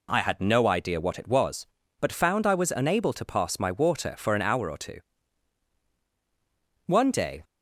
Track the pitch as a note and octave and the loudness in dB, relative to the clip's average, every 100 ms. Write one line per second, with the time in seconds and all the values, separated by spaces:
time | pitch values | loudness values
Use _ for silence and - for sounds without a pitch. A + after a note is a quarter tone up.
0 | - A#2+ G2 F2+ F#2+ A#2 A2+ F2+ F2+ E2+ | 0 0 0 0 2 4 4 2 0 -2
1 | F2 E2+ - C3 F2 - - _ _ _ | -2 -4 0 0 0 -4 -14 _ _ _
2 | C#3+ - F3 G3+ G#3+ F#3 F3+ - C#3 G3+ | -6 0 0 2 0 2 0 0 0 2
3 | D#3+ - - G#2+ F2 - F#2+ F#2 D#3+ D#3+ | 0 -4 -4 -2 -2 -2 -2 2 0 0
4 | - - - G#2 G2 B2 F2+ C#2+ - - | -6 -4 -2 0 0 0 -2 -8 -12 -14
5 | _ _ _ _ _ _ _ _ _ _ | _ _ _ _ _ _ _ _ _ _
6 | _ _ _ _ _ _ _ _ - F#3+ | _ _ _ _ _ _ _ _ 2 2
7 | C4+ E3+ D#2 C#2 - _ | 4 0 -2 -6 -18 _